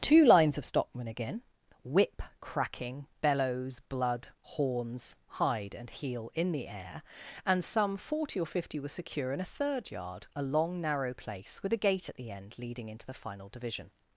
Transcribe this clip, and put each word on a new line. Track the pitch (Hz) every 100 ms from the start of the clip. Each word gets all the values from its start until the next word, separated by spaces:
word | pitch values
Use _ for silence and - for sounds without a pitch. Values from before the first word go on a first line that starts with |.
Two | - 320
lines | 285 180 156 147
of |
stockmen | - 151 - 123 117
again, | 110 113 214 - _ _ -
whip | 127 156 202 - - _
cracking, | - 151 127 - 123 135 139 _
bellows, | 147 139 131 127 131 127 _
blood, | 131 123 120 - _
horns, | - - 135 123 117 120 - - _
hide | - 156 117 101
and | 87 120
heel | - 135 123 110
in | - 185
the | 156 -
air, | 104 92 156 - - - -
and | - 185
some | 175 220 202 196
forty | - 311 302 202
or | 160
fifty | 180 - 151
were | 143
secure | - - - 127
in | 143
a |
third | 185 - 285 277 -
yard, | 95 90 92 -
a | 147
long | 139 151 170 180
narrow | 156 147 127
place | 123 - 98 - -
with | 190
a | 220
gate | 202 190 -
at | -
the | 117
end | 98 98 -
leading | 120 120 110
into | 110 -
the |
final | - 110 98 98
division. | 120 120 - 87 _ _